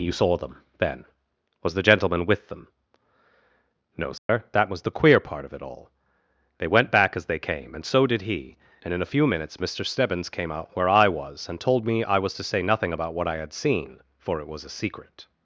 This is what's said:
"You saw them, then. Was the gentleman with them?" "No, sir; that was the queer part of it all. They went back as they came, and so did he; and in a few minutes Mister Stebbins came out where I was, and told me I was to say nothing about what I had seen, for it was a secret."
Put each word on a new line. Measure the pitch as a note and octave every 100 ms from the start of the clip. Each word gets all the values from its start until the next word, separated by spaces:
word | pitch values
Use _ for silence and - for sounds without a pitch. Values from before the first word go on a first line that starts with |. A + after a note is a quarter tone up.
"You | F2
saw | - F#2+
them, | F2 - - _ _
then. | E2+ C2 - _ _ _ _ _
Was | E2+
the | F2
gentleman | F#2 G#2 F#2+ F2
with | F2 G2+ _
them?" | - - _ _ _ _ _ _ _ _ _ _ _ _
"No, | - D2
sir; | C#2 - A#2 -
that | G#2 F#2+
was | F#2+
the | - -
queer | D#3 A#2
part | - D2+
of | C#2
it | D2
all. | C2+ - - _ _ _ _ _ _ _
They |
went | E2 G#2+ C3
back | G#2+ F#2+
as | F#2 -
they | D#2+
came, | - D#2 -
and | A2+
so | - C3 C3+
did | A2+
he; | G2+ F2 C2 - _ _
and | E2+
in | F2
a | F2
few | C#3 D3
minutes | E2+ D2+ -
Mister | F2+ -
Stebbins | G2 - B2 F2+ F2+
came | - E2+
out | D#2 -
where | - F2+
I | G#2 G#2
was, | D#2+ C#2 C#2+ -
and | F2
told | - B2+
me | A2 A2+
I | G2+ G2
was | F#2+
to | -
say | G2 G#2
nothing | F2+ A2 F2+
about | D#2+ E2
what | E2+ E2+
I | D#2+
had | D2+
seen, | - D3+ G#2 C#2 B1+ _ _
for | - D#2+
it | D2
was | D#2
a | -
secret." | - A2+ - - - - _